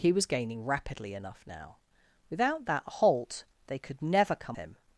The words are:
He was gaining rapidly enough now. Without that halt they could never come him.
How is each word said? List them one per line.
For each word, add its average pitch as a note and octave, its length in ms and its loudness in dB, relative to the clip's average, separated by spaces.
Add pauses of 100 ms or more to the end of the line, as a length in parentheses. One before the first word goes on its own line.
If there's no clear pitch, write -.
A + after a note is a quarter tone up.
He F3 100 6
was F#3+ 140 2
gaining A2+ 400 -4
rapidly B2 480 -4
enough F#2+ 320 -12
now. E2+ 300 -14 (560)
Without C4 340 0
that D3+ 220 0
halt - 580 2 (220)
they C3+ 100 -8
could - 240 -12
never F3+ 320 4
come F#2+ 240 -6
him. E2 200 -14 (220)